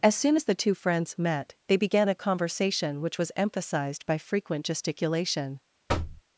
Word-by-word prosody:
As 215 0 +8
soon 290 +5 +4
as 310 -1 +3
the 210 - +3
two 200 +1 +2
friends 170 -2 -1
met 165 -5 -1
they 195 - +6
began 210 +1 +4
a 195 - +3
conversation 180 -5 0
which 165 +2 -4
was 170 -2 -1
emphasized 170 -8 -2
by 160 -1 0
frequent 170 -4 -3
gesticulation. 160 -3 -1
175 Hz, 160 wpm, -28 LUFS, 160-195 Hz, -, As